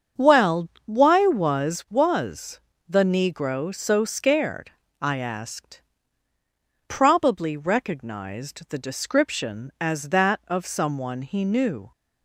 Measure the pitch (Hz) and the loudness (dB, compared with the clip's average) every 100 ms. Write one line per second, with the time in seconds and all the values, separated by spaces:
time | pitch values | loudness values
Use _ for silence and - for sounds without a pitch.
0 | _ - 269 277 190 165 170 _ - 220 | _ 2 6 8 6 0 -4 _ -6 4
1 | 285 359 403 247 160 139 147 170 - 220 | 6 6 4 2 2 2 -2 -4 -4 0
2 | 320 277 113 76 - - _ _ _ 190 | 2 2 -4 -8 -16 -20 _ _ _ 0
3 | 190 185 185 160 139 131 165 196 - 208 | 2 2 0 -2 -4 -4 -6 -6 0 0
4 | 220 - 269 302 190 - - _ _ _ | 0 -2 0 0 -2 -8 -16 _ _ _
5 | 143 135 123 107 117 - _ - _ _ | -4 -4 -4 -8 -10 -14 _ -20 _ _
6 | _ _ _ _ _ _ _ _ _ - | _ _ _ _ _ _ _ _ _ 2
7 | 269 339 294 190 165 151 151 226 - 147 | 4 4 2 0 -6 -4 -2 -2 -2 -8
8 | 117 104 95 101 143 - 170 143 131 - | -8 -10 -8 -10 -12 -16 -12 -10 -8 -10
9 | - 269 302 - 123 104 131 _ 165 156 | 0 0 0 -4 -6 -8 -14 _ -4 -4
10 | 143 185 190 214 _ 180 - - 151 139 | 0 0 2 -2 _ -8 -6 -4 -4 -2
11 | 127 127 131 196 190 226 254 123 98 _ | -6 -8 -6 -4 -2 0 -2 -4 -12 _
12 | _ _ | _ _